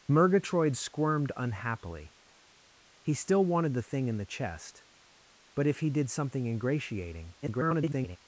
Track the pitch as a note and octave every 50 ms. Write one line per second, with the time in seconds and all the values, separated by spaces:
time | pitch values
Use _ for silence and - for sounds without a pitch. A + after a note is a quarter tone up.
0 | - - C#3+ D#3 F3 F#3 F#3 G3 - - - F3 D#3+ D3+ C3 - - - - D3
1 | D3+ D3+ D#3 D3+ C#3+ B2+ - - B2+ A#2+ A2 F#2+ A#2+ A#2 A#2 - - F2 E2+ D2+
2 | D2+ D#2 - - - - - - - _ _ - - - - - - - - -
3 | - - D3 - - - F#3+ G3 G3 F3 E3+ E3+ E3+ D3+ B2+ B2 A2+ - - C3+
4 | C3 A#2+ A2+ G#2 G2+ - - - C#3 F#2+ E2 D#2+ - - - - - - - -
5 | - - - - - - - - - - - C#3+ C#3+ D3 C#3+ - D#3+ D#3 C3 D3+
6 | C#3+ B2 - - D3 C3 - C3+ B2 A#2 A2+ A2 A#2 B2 D3 D3+ - - A#2+ G2
7 | F2 E2+ D#2+ E2 E2 E2+ - - - C3+ G#2 B2+ D#3+ D#3+ E3 D#3+ D3 D#3 C#3 C3+
8 | B2+ B2 F2 - -